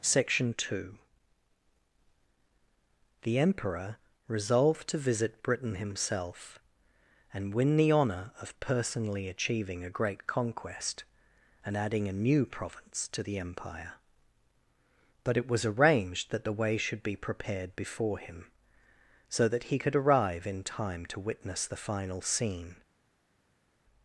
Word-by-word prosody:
Section 120 -3 +4
two. - - -4 2.3
The 115 +2 0
Emperor 105 - +1 0.3
resolved 120 +8 +3
to 170 - 0
visit 115 -5 0
Britain 125 -3 0
himself, 100 -3 -4 0.7
and 100 +1 -6
win 135 +6 +4
the 155 0 +7
honour 120 -9 +3
of - - -12
personally 110 -6 -1
achieving 95 -1 -2
a 90 - -8
great 100 -1 -2
conquest 120 -3 -3 0.6
and 100 +1 -4
adding 105 0 0
a 95 - -5
new 125 +6 +4
province - - -6
to - - -4
the 100 0 -5
empire. 90 -2 -9 1.3
But 120 -1 +1
it 120 +1 +1
was 120 -1 +1
arranged 110 - +5
that 110 - -3
the 110 - 0
way 110 +1 +1
should 110 +1 -2
be 105 -2 -2
prepared 95 -1 -6
before 110 -2 -3
him, 85 -1 -15 0.8
so 120 - +4
that 120 +1 -1
he 140 - +1
could 145 +2 +1
arrive 125 -12 +4
in 95 -1 -5
time 90 -6 -5
to - - -8
witness 110 +3 -3
the - - -9
final 95 -3 -4
scene. 90 -6 -1
110 Hz, 125 wpm, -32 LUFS, 95-120 Hz, 2.3 s, the